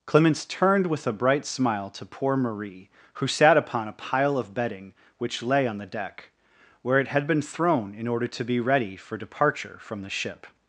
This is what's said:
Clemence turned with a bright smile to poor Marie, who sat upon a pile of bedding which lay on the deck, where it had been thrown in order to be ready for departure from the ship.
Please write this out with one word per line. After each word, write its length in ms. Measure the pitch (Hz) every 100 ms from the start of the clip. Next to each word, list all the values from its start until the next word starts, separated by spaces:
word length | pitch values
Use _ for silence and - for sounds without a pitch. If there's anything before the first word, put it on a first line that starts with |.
Clemence 400 | - 151 160 147
turned 420 | - - 190 196 180
with 200 | 147 127
a 60 |
bright 320 | 104 123 143
smile 440 | - - 127 104 98
to 140 | -
poor 300 | 101 - 135
Marie, 540 | 135 123 104 104 92 95 _ -
who 140 | - 135
sat 300 | - 156 156
upon 300 | - 120 107
a 60 |
pile 440 | - - 131 143 139
of 160 | 101
bedding 400 | 101 120 95 95 _ _ _
which 260 | 120 -
lay 240 | 123 139 127
on 100 | 104
the 80 |
deck, 440 | 98 113 95 - - _ _ _ - _
where 180 | 120 135
it 80 | 131
had 200 | 143 147
been 140 | 156
thrown 520 | 139 - 170 147 98
in 120 | 107 117
order 200 | 117 120
to 160 | -
be 160 | 117 123
ready 380 | 117 135 104 95
for 200 | - 110
departure 600 | 101 - 147 - 101 92
from 220 | - 104
the 80 | 98
ship. 360 | - 104 87 - _